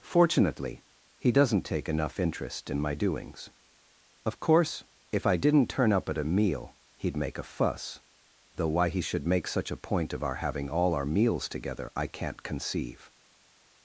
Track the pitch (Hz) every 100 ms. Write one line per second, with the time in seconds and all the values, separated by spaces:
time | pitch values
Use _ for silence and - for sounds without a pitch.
0 | - 175 170 - 90 69 65 - - _
1 | _ _ 127 120 135 98 - 80 71 78
2 | 78 - 87 - 65 - - 71 76 73
3 | 101 67 50 - - _ _ _ _ _
4 | _ _ 113 - - 160 165 - - _
5 | _ 107 107 90 147 147 120 - 117 98
6 | 85 76 76 92 104 67 58 - _ _
7 | 92 76 69 85 - - 110 - - -
8 | _ _ _ _ _ - 80 80 87 87
9 | - 85 73 92 - 101 - - - 95
10 | 78 71 71 65 78 71 69 80 90 76
11 | 69 87 117 80 - 67 67 62 60 -
12 | 73 - 76 - - 71 - 85 64 57
13 | - _ _ _ _ _ _ _